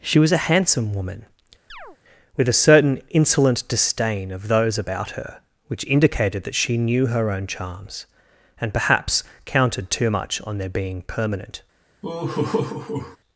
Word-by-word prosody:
She 165 - +2
was 155 +1 +6
a 180 - +2
handsome 160 - +3
woman, 100 +3 -9 1.1
with 130 - +1
a 120 - +5
certain 145 -4 +7
insolent 140 -6 +3
disdain 110 -4 0
of 95 +3 -10
those 110 -1 +2
about 95 -2 -6
her - - -12 0.3
which - - -6
indicated 120 - +2
that - - -8
she 120 - +1
knew 120 +3 +1
her 115 -3 -1
own 95 0 -5
charms, 90 +2 -10 0.5
and - - -5
perhaps - - +2 0.2
counted 120 -8 0
too 115 -2 +1
much 105 -2 -3
on 105 -1 -8
their 95 -1 -6
being 95 -1 -6
permanent. 105 -4 -6
110 Hz, 140 wpm, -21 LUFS, 95-130 Hz, 1.1 s, certain